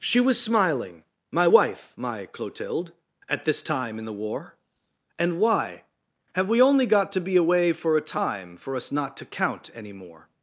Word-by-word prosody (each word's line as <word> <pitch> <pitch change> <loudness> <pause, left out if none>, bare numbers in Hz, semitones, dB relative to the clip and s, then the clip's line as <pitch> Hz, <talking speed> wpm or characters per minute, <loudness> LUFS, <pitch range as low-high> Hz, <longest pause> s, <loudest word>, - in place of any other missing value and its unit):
She 245 - +4
was 250 -1 +5
smiling, 160 - +1 0.3
my - - +3
wife, - - +4
my - - -6
Clotilde, 170 0 -6 0.3
at - - -2
this 155 - +1
time 130 -8 -3
in 110 - -8
the 110 -2 -8
war! 105 0 -6 0.6
And 170 +1 0
why? 225 +1 +1 0.5
Have 185 +1 +1
we 230 +3 +3
only 265 -1 +5
got 205 -3 +3
to 185 - -1
be 185 +1 -4
away 175 0 +4
for 160 -1 0
a 155 - -3
time 90 -4 -4
for 135 +9 -7
us 125 - -5
not 140 -1 -3
to - - -5
count - - -4
any 105 -3 -11
more? 90 -5 -17
165 Hz, 185 wpm, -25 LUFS, -, 0.6 s, was